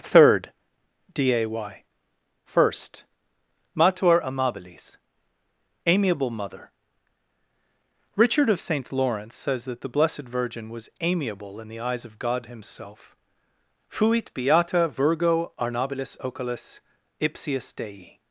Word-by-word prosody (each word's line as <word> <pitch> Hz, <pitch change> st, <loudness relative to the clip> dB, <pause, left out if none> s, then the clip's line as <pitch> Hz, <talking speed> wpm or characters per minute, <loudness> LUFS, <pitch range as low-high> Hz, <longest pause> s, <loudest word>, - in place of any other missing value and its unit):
THIRD -, -, +8 dB, 0.6 s
D 135 Hz, -5 st, +2 dB
A 115 Hz, -1 st, +1 dB
Y. 110 Hz, -2 st, -7 dB, 0.6 s
First. -, -, +1 dB, 0.7 s
"Mater 175 Hz, +1 st, +5 dB
amabilis:" 125 Hz, -, -4 dB, 0.9 s
Amiable 170 Hz, -7 st, +3 dB
mother. 100 Hz, -4 st, -9 dB, 1.4 s
Richard 235 Hz, +5 st, +5 dB
of 200 Hz, -5 st, +3 dB
Saint 145 Hz, -8 st, -2 dB
Lawrence 120 Hz, -5 st, -1 dB
says 130 Hz, -3 st, -2 dB
that 125 Hz, -2 st, -7 dB
the 135 Hz, -, -6 dB
blessed 145 Hz, 0 st, +1 dB
Virgin 120 Hz, -2 st, -4 dB
was 115 Hz, -1 st, -5 dB
amiable 110 Hz, -, -3 dB
in 110 Hz, -1 st, -12 dB
the 115 Hz, +1 st, -10 dB
eyes 125 Hz, 0 st, -3 dB
of 110 Hz, -2 st, -17 dB
God 120 Hz, 0 st, -2 dB
himself: 115 Hz, -3 st, -9 dB, 0.7 s
"Fuit 225 Hz, +1 st, +1 dB
beata 170 Hz, +6 st, +3 dB
Virgo 165 Hz, +3 st, +1 dB
arnabilis 130 Hz, +3 st, -2 dB
oculis 125 Hz, -1 st, -5 dB, 0.4 s
ipsius 145 Hz, -3 st, -1 dB
Dei." 100 Hz, -4 st, -11 dB
130 Hz, 110 wpm, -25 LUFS, 115-165 Hz, 1.4 s, THIRD